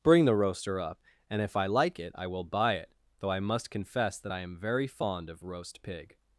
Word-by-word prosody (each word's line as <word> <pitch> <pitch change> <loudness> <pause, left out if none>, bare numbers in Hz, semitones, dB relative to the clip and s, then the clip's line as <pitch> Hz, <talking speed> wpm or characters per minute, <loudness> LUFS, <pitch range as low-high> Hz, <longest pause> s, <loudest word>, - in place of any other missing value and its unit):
"Bring 165 0 +10
the 120 -5 +7
roaster 95 -1 +1
up; - - -5 0.3
and 105 0 0
if 105 - -3
I 95 -1 +3
like 165 - +4
it, 85 +1 -8
I 90 - -6
will 90 0 -4
buy 85 - +3
it, - - -8 0.3
though 95 - -1
I 95 - +1
must 115 +4 -1
confess 100 -4 -1
that 100 - -6
I 90 - -3
am 90 -1 -10
very 120 +8 0
fond 95 -10 -3
of 80 +1 -14
roast 90 -1 -10
pig." - - -11
95 Hz, 235 wpm, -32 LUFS, 90-110 Hz, 0.3 s, Bring